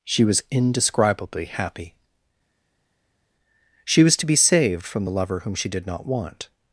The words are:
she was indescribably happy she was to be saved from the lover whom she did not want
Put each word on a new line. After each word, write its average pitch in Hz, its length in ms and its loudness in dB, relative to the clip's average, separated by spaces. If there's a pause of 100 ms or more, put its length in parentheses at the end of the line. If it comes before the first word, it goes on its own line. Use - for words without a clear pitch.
she - 200 0
was 104 280 2
indescribably 113 920 0
happy 85 500 -8 (1900)
she - 180 6
was 160 140 6
to 160 100 -6
be 151 100 2
saved 110 480 2
from 104 200 -4
the 92 80 -2
lover 95 300 -2
whom 104 140 -6
she - 140 -6
did 95 180 -6
not 90 200 -8
want - 420 -6 (240)